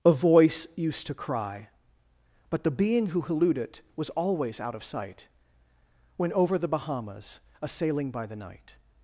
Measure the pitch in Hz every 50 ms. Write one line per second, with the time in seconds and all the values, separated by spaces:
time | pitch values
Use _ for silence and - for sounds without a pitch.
0 | _ 175 160 127 180 170 160 165 165 160 - - - - - - 165 160 - -
1 | - - 143 - - - 135 117 104 101 101 101 104 - _ _ _ _ _ _
2 | _ _ _ _ _ _ _ _ _ _ 170 156 - 165 135 120 196 214 233 240
3 | 226 185 156 180 143 - 165 156 170 180 156 131 113 - - - _ _ _ -
4 | 156 - - 170 170 196 190 156 139 117 107 - 107 120 117 110 - - - 123
5 | 101 98 95 - - _ _ _ _ _ _ _ _ _ _ _ _ _ _ _
6 | _ _ _ - 180 170 - 196 180 175 190 175 160 151 156 151 - 156 143 123
7 | 113 101 98 107 101 - - - _ _ _ _ - 147 - - 170 156 147 147
8 | 143 135 120 120 113 104 110 107 101 87 90 - _ - - _ _ _ _ _